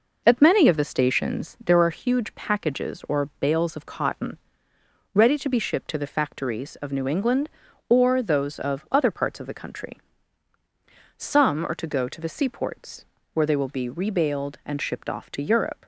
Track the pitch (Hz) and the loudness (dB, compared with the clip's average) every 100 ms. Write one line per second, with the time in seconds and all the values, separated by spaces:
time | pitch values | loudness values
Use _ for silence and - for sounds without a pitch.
0 | _ _ - 240 311 415 262 156 147 - | _ _ 2 6 6 8 6 4 0 2
1 | 127 - 139 - 156 - - 175 170 - | 2 2 -2 -4 -8 -8 2 4 4 0
2 | - 247 214 - - 208 - 143 76 - | -2 0 -2 -10 -4 -2 -2 -4 -6 -6
3 | - 147 143 _ 143 160 170 - - - | -2 -2 -2 _ 0 0 0 -4 -12 -4
4 | 143 - - - _ _ _ _ _ _ | -2 -2 -8 -8 _ _ _ _ _ _
5 | _ 190 233 294 269 240 - 135 - 143 | _ 4 4 4 0 -2 0 -4 -4 -6
6 | 143 - 151 - 131 110 143 - 139 139 | -4 -2 -4 -4 -4 -4 -6 -10 -6 -4
7 | 131 170 220 262 302 _ _ _ _ 247 | -2 0 0 0 -2 _ _ _ _ 4
8 | 247 254 202 143 143 - 143 139 - 285 | 4 2 0 0 0 -4 -4 -4 0 2
9 | 247 - 120 - 127 110 69 - - - | 2 0 -4 -4 -10 -10 -10 -10 -12 -14
10 | _ _ _ _ _ _ _ _ _ - | _ _ _ _ _ _ _ _ _ -20
11 | _ _ - 294 240 147 165 - 156 135 | _ _ 0 2 2 0 -4 -6 -4 -2
12 | 127 - 160 - 262 - - - - - | -4 -6 -10 -4 -4 -2 -8 -8 -18 -20
13 | _ _ _ - 151 143 135 135 123 151 | _ _ _ -2 0 0 -2 -4 -6 -4
14 | 202 185 151 143 143 - - 143 - 123 | -4 0 0 -2 -6 -8 -8 -6 -4 -6
15 | - 110 - - 147 220 - - | -6 -8 -8 -8 -2 -2 -2 -8